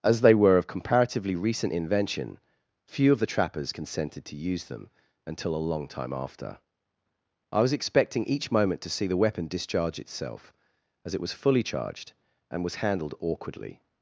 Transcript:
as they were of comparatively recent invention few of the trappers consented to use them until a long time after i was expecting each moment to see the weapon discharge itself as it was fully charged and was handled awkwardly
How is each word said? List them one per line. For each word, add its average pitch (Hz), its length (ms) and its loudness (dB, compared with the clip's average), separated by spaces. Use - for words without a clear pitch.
as 113 180 4
they 117 120 10
were 101 240 8
of 87 80 4
comparatively 104 680 0
recent 104 360 -2
invention 82 680 -2
few 139 240 4
of 120 100 4
the 110 60 2
trappers 80 480 -2
consented - 540 -6
to 76 100 -14
use 85 300 -4
them 53 240 -12
until 82 300 -6
a 80 120 -2
long 76 200 -4
time 65 260 -8
after 64 460 -10
i 104 100 4
was 131 120 2
expecting 131 520 0
each 143 260 -2
moment 104 300 2
to 87 100 -10
see 101 160 -4
the 90 100 0
weapon 90 300 0
discharge 85 500 -4
itself - 560 -12
as 87 120 -6
it 85 60 -4
was 85 120 -6
fully 131 300 2
charged 52 480 -6
and 87 120 -4
was 87 120 -4
handled 95 440 -2
awkwardly 52 600 -6